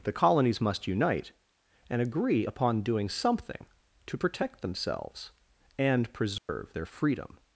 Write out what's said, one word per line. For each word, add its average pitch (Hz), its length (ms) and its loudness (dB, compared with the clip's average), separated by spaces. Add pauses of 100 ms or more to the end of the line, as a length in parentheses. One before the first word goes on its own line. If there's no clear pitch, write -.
The 104 100 -2
colonies 147 480 4
must 104 260 0
unite 101 440 0 (580)
and 120 120 0
agree 127 440 0
upon 110 400 2
doing 104 260 0
something - 580 -2 (400)
to - 100 -6
protect - 440 -2
themselves - 720 -6 (460)
and 131 360 2
preserve - 640 -6
their 80 120 -4
freedom. - 540 -4 (160)